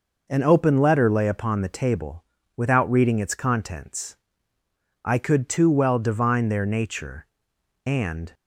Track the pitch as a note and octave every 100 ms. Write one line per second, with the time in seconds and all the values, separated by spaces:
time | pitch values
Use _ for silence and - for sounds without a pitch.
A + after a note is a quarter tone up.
0 | _ _ _ C3+ C3+ E3+ D#3+ C3+ D3 D#3
1 | A2+ G#2+ G#2+ G2+ A#2 G#2 F#2+ - B2+ G2+
2 | D2+ D#2+ _ _ _ - A#2+ B2+ G#2 B2
3 | A#2+ A2+ G2+ - C3 A#2+ - E2+ - -
4 | - _ _ _ _ _ _ _ _ _
5 | - B2 - D3 B2 - E3+ C#3+ C3+ B2
6 | A2+ G#2+ A#2+ A#2+ A2+ G#2 G2+ A2 A2+ -
7 | C#2 C2+ _ _ _ _ _ _ - C#3
8 | F#2+ D#2+ E2 _